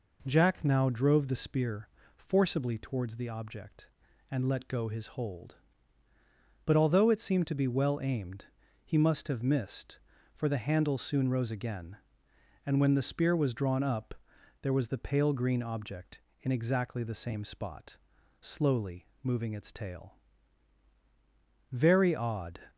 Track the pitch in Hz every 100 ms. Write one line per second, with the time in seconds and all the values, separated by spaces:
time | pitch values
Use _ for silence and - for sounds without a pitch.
0 | _ _ 135 147 180 - 143 135 135 117
1 | 139 151 135 131 - 135 123 104 - _
2 | - _ - 190 190 156 123 113 - 131
3 | 123 113 120 113 110 110 95 - - _
4 | _ _ _ 135 127 131 - 123 113 110
5 | - - 113 90 90 - _ _ _ _
6 | _ _ _ _ _ _ - 156 156 180
7 | 226 214 - 185 170 139 131 123 139 143
8 | 135 123 90 98 - _ _ _ _ 156
9 | 160 156 - 123 123 147 104 - - -
10 | _ _ _ - 147 139 113 156 151 135
11 | - 143 131 127 120 104 117 98 85 98
12 | _ _ _ _ _ _ - 139 139 139
13 | 135 - 165 175 139 117 139 131 139 113
14 | - - _ _ - _ 135 135 120 127
15 | - 143 147 135 127 123 117 113 104 90
16 | - - _ _ 135 127 117 127 123 123
17 | 113 110 - 104 104 - 95 76 - -
18 | _ _ _ _ - - 147 127 98 87
19 | _ _ 127 120 113 104 - - 101 85
20 | 85 _ _ _ _ _ _ _ _ _
21 | _ _ _ _ _ _ _ 123 156 190
22 | 185 151 117 107 85 85 -